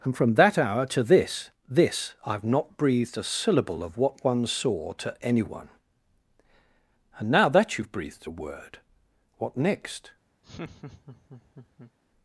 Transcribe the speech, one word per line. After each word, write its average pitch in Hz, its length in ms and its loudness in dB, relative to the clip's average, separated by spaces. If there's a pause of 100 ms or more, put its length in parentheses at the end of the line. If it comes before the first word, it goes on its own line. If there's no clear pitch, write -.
And 127 140 -2
from 117 180 4
that 185 220 6
hour 123 300 0
to 131 160 0
this - 460 4 (200)
this 131 460 0 (100)
I 110 60 -4
have 104 120 -4
not 123 340 -2
breathed 123 400 0
a 104 60 -8
syllable 104 600 0
of 85 140 -10
what 135 260 -2
one 123 240 2
saw 92 460 -4
to - 280 -10
anyone." 120 480 -2 (1500)
"And 110 120 -4
now 170 200 4
that 185 280 2
you've - 140 -8
breathed - 360 -10
a 80 60 -10
word, 76 480 -12 (600)
what 120 180 -6
next - 540 -4 (2250)